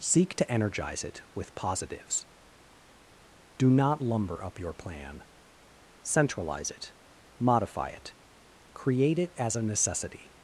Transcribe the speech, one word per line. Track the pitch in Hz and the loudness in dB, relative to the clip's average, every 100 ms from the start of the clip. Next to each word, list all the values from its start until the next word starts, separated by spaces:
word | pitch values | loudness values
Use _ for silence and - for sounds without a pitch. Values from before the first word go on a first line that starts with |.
Seek | - 165 185 - | 4 4 4 0
to | - | 0
energize | 117 107 - 76 73 | 2 2 0 -6 -6
it | - - - | -8 -12 -12
with | - 90 | -10 -10
positives. | - 95 95 - - - - - - - - - - - - - - - - - - | -4 -4 -2 -6 -10 -4 -6 -6 -20 -20 -20 -20 -20 -20 -20 -20 -20 -20 -20 -20 2
Do | 131 | 6
not | 131 139 151 | 6 4 0
lumber | 123 113 95 87 | 0 0 0 -4
up | 95 - | -8 -8
your | 85 | -10
plan. | - 101 78 69 71 - - - - - - - - | -10 -12 -12 -12 -16 -18 -20 -20 -20 -20 -20 -20 -14
Centralize | - 160 147 - 82 71 73 | 0 2 2 0 -6 -6 -8
it. | - - - - - - - | -10 -18 -18 -20 -20 -20 0
Modify | 123 120 101 - 67 | 4 4 2 -4 -8
it. | - - - - - - - - | -8 -16 -18 -20 -20 -20 -20 -20
Create | - 139 127 143 165 | -4 0 4 4 4
it | 175 - | -2 -2
as | 117 | -2
a | 117 | 0
necessity. | 110 104 - - 101 - - - | 0 0 0 -2 -8 -12 -20 -20